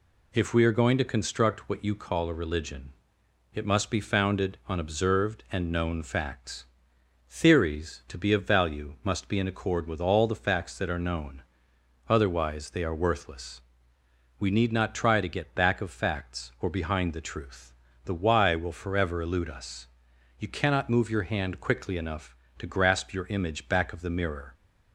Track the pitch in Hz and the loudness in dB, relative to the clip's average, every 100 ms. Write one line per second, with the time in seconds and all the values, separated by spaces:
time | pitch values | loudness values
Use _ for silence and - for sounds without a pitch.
0 | _ _ _ 113 104 117 117 113 120 131 | _ _ _ 0 2 4 4 6 4 4
1 | 123 113 - - 110 - - 101 104 104 | 0 -2 -2 2 2 2 -8 -4 -4 -4
2 | - 87 85 82 82 82 73 69 69 - | -2 -2 -2 -4 -2 -2 -4 -12 -14 -20
3 | _ _ _ _ _ - 104 104 - 110 | _ _ _ _ _ -6 0 0 2 -4
4 | - 104 101 101 95 - - 90 78 76 | 2 2 4 2 0 -4 -6 -4 -4 0
5 | 92 95 107 110 - 95 85 85 82 82 | 2 2 0 -6 -8 -4 -2 0 0 -4
6 | 78 90 73 69 - - - _ _ _ | -4 -4 -4 -10 -14 -14 -16 _ _ _
7 | _ _ _ - 165 151 85 76 80 - | _ _ _ 2 6 6 4 -2 -10 -18
8 | - 85 104 104 92 101 87 73 73 71 | -16 -4 2 2 4 4 4 -2 -10 -6
9 | 98 87 - 101 92 90 98 87 80 80 | -2 -2 -2 -2 -2 -4 -2 -2 -2 -2
10 | 87 104 113 107 - 90 - - 87 87 | 2 4 4 0 -2 -2 -4 -8 -4 -2
11 | 87 87 71 67 - _ _ _ _ _ | -2 -4 -6 -14 -20 _ _ _ _ _
12 | - 113 101 85 78 76 - 92 82 80 | 0 2 4 2 -2 -4 -8 -6 -4 0
13 | 87 82 - 69 - - _ _ _ _ | 0 0 -6 -16 -16 -18 _ _ _ _
14 | _ _ _ _ 101 107 117 113 110 - | _ _ _ _ 0 2 2 2 0 0
15 | 117 107 90 90 82 - 92 95 92 - | 2 2 2 -6 -6 2 4 4 -6 -2
16 | 98 76 - - - _ 90 92 82 95 | -2 -2 -8 -14 -14 _ -4 -2 -2 0
17 | 90 80 - - 69 - - _ _ _ | 0 -4 -10 -12 -14 -20 -20 _ _ _
18 | - 85 104 117 95 82 85 82 98 98 | -8 -2 2 4 4 2 -4 -8 -4 0
19 | 95 85 82 90 82 - - - - _ | 0 -2 -2 -2 -4 -8 -14 -16 -18 _
20 | _ _ _ _ 107 - 147 143 - 117 | _ _ _ _ -10 -2 2 2 2 0
21 | 107 110 92 104 95 87 - 123 - 90 | 2 -2 -2 -2 -4 -4 -2 -2 -2 -4
22 | 80 78 - _ _ - 87 98 92 92 | -4 -8 -12 _ _ -14 -6 4 4 4
23 | - 95 90 101 85 78 - 92 90 87 | -2 -8 -4 -2 -2 -6 -2 -2 0 -6
24 | 87 85 85 71 67 _ _ _ _ | -4 -2 -4 -6 -14 _ _ _ _